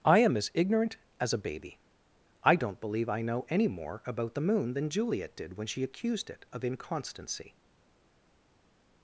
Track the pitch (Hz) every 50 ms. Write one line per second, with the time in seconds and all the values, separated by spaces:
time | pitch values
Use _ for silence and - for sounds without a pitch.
0 | - 147 165 208 247 208 127 104 101 - - - 175 190 220 220 226 226 - -
1 | _ _ _ _ 135 107 - 110 - 82 76 76 90 90 - _ _ _ _ _
2 | _ _ _ _ _ _ _ _ - 135 170 170 127 104 92 - - 107 107 113
3 | 117 113 107 113 113 117 117 123 - - 156 190 226 - 98 85 78 78 92 113
4 | - 123 117 117 117 113 - - 151 185 220 208 123 120 123 139 151 151 147 202
5 | 233 240 156 98 85 78 - - 85 82 90 98 110 113 - 135 131 131 - -
6 | - 233 240 - - - - - - _ - 120 - 123 131 - - - 175 147
7 | 131 - - - - - - - - - _ _ _ _ _ _ _ _ _ _
8 | _ _ _ _ _ _ _ _ _ _ _ _ _ _ _ _ _ _ _ _